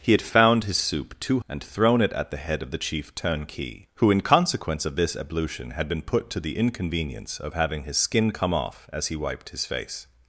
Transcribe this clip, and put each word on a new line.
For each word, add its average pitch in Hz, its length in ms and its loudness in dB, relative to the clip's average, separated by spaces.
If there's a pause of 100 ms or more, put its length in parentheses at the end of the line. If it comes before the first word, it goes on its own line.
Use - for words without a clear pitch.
He 113 100 6
had 101 80 6
found 113 420 4
his 104 140 -2
soup - 420 -4
too 131 260 -2
and 71 160 -8
thrown 117 380 2
it 104 140 2
at 76 160 -4
the - 80 -6
head 73 240 -4
of 67 100 -8
the 78 60 -4
chief - 360 -6
turnkey, 76 840 -6
who 107 140 6
in 98 120 6
consequence 143 640 2
of 71 100 -4
this 85 220 0
ablution 78 540 -4
had 80 160 -4
been 80 140 -4
put - 280 -2
to 101 100 -4
the 78 160 -4
inconvenience 82 840 -2
of 76 140 -6
having 78 320 -2
his 78 140 -4
skin 110 340 4
come 90 220 0
off 64 360 -4
as 76 180 -4
he 78 100 -4
wiped 69 320 -6
his - 160 -6
face. - 420 -8 (200)